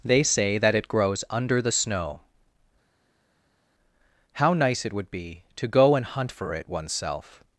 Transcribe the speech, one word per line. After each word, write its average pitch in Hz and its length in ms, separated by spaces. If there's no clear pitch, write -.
They 127 180
say 104 340
that 107 160
it 110 140
grows 98 420
under 123 320
the 117 100
snow. 87 500
How 151 180
nice 135 320
it 107 80
would 98 180
be 85 340
to - 140
go 135 260
and 131 100
hunt 127 280
for 85 240
it 80 160
oneself 80 760